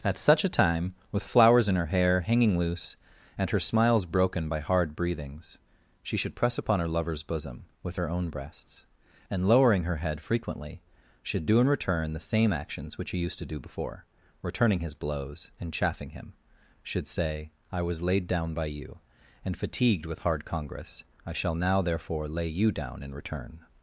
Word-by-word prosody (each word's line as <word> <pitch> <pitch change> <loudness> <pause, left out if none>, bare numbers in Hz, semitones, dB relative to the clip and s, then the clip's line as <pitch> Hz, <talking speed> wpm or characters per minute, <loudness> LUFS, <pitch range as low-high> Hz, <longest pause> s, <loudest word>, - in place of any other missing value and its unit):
At - - 0
such - - +8
a - - +2
time, 85 +2 +2 0.2
with 100 - -1
flowers 120 -2 +7
in 95 - +3
her 85 -3 0
hair 90 +1 +3
hanging 115 0 +3
loose, 85 0 -3 0.4
and - - 0
her - - +2
smiles 115 -3 +4
broken 90 -2 +1
by 80 -1 -1
hard 80 0 +1
breathings, 80 -2 -5 0.4
she - - -3
should - - -1
press 120 0 +2
upon 105 -3 +1
her 85 - -1
lover's 80 -2 -2
bosom 75 -6 -6 0.2
with 90 +1 -6
her 90 -2 -2
own 85 0 -2
breasts, 75 0 -11 0.4
and 95 0 0
lowering 115 -6 +6
her 85 -1 -2
head 75 -2 -3
frequently, 80 -6 -4 0.4
should 80 - -2
do 110 +6 +5
in 125 - +6
return 85 - 0
the 80 - -6
same 110 +6 +4
actions 75 -2 -6
which - - -5
he 90 - -3
used 85 +1 -3
to - - -6
do 75 - -6
before, - - -8 0.4
returning 105 -6 +2
his 85 -3 -6
blows 75 -1 -6
and 85 -2 -7
chaffing - - -2
him, - - -13 0.5
should - - -4
say, 80 -2 -1 0.2
"I 90 - -2
was 85 -1 -2
laid 90 +1 0
down 80 -3 -1
by 80 -1 -2
you, 75 -2 -10 0.4
and - - -4
fatigued 110 -11 +2
with 80 -1 -6
hard 80 -3 -1
congress, 75 -4 -6 0.2
I - - -5
shall 85 -2 -1
now 95 +3 +2
therefore 80 -3 -3
lay 85 +2 -3
you 100 +7 +2
down 70 -6 -7
in 70 0 -9
return." 80 +3 -9
85 Hz, 190 wpm, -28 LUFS, 80-95 Hz, 0.5 s, such